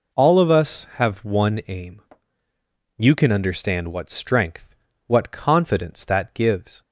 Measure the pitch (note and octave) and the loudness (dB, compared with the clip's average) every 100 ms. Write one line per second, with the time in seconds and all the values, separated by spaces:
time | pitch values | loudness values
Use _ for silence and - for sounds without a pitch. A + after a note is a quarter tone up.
0 | _ - C#3+ F#3 E3+ D#3+ D3+ - - - | _ 2 4 4 4 2 2 -8 -16 -2
1 | A#2 G2+ G#2 G2+ G#2 G#2+ - F#2 F2+ G#2 | -2 -2 -4 0 0 -2 -8 -12 -12 -20
2 | _ _ _ _ _ _ _ _ _ - | _ _ _ _ _ _ _ _ _ 0
3 | A#2 D#3 C3+ G2+ F#2+ F2+ - F2+ E2+ F2 | 2 4 2 2 -2 -4 -6 -4 -6 -10
4 | E2 - - B2+ E2+ - - _ _ _ | -10 -14 -2 -2 -2 -8 -20 _ _ _
5 | _ A#2 - - - E3 E3+ F#2+ F2 - | _ 0 0 -6 0 0 0 -4 -4 -14
6 | - G2 G#2+ - A2+ F#2+ - - _ | -4 -4 -4 -2 0 0 -8 -20 _